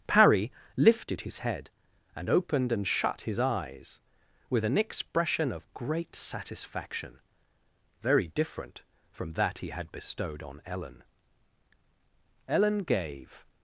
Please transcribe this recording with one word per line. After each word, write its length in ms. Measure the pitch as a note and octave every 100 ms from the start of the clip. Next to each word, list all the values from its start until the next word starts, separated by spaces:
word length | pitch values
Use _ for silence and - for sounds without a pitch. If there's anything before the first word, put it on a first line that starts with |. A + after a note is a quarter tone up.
| -
Parry 440 | G#3 G3 G2+ A2 - - -
lifted 440 | F3 A3+ - F2+
his 180 | - -
head, 300 | B2 E2 C2+ _ _ _ _
and 140 | - F2+
opened 420 | D#3 - C3+ B2+
and 160 | G#2+ G2+
shut 340 | - - -
his 180 | - G#2
eyes, 600 | C3 G#2+ C#2 C2+ - - _ _ _ _ _
with 140 | A#2+
an 140 | G#2+ D3+
expression 720 | A3 - - E3+ E3 - D3
of 200 | F2 -
great 420 | - B2+ D#3+ E3+ -
satisfaction, 1040 | - G#2+ - A2 - F#2 - - C#2 B1+ _ _ _ _ _ _ _ _
very 260 | A#2+ C#3 E2+
different 540 | D3 D#3 - B1+ - _ _ _
from 200 | - E2+
that 260 | E2 G2 -
he 100 | E2+
had 220 | E2+ E2
bestowed 500 | D#2 - - F2+ D2+
on 200 | D2 C#2 -
Ellen. 380 | F#2 D2 - - _ _ _ _ _ _ _ _ _ _ _ _ _ -
Ellen 320 | D#3 G#3 G#3
gave 680 | F3+ F#2+ D#2+ C#2 C2 - - _